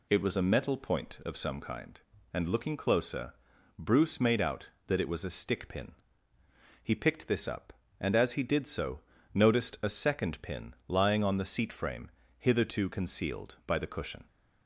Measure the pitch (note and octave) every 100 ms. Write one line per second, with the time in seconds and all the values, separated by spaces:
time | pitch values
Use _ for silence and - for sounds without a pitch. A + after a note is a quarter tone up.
0 | _ G#2 F#2+ F#2+ F#2 A2+ - C3+ - D#2+
1 | A#1 - - - D#2 C2+ - A#1 G1+ -
2 | _ - _ F2 E2+ A2+ D3+ D#3 - F#2
3 | - C#2 A#1+ - _ _ _ - E2 B2
4 | D#3+ - B2 A#2 E2 C2+ - _ - F#2
5 | D2+ E2 F#2 - - - - D2 A1+ -
6 | _ _ _ _ _ _ - - - G#2+
7 | D#3+ - - G2 - A#1+ - - _ _
8 | G2 G#2+ B2 - B2 D3 C3+ - C#2+ -
9 | _ _ _ G2 A2 A#2 - - G#2 -
10 | D3+ C#3 F#2 D2+ - C2 A1+ - - F2+
11 | G2+ G#2+ G2+ G2 G2 - A2+ - D#2 A#1+
12 | - _ _ _ B2+ A#2 A2 - F#2+ -
13 | F2 - E2 G#1+ G1+ - - E2 F2+ -
14 | D#2 - - _ _ _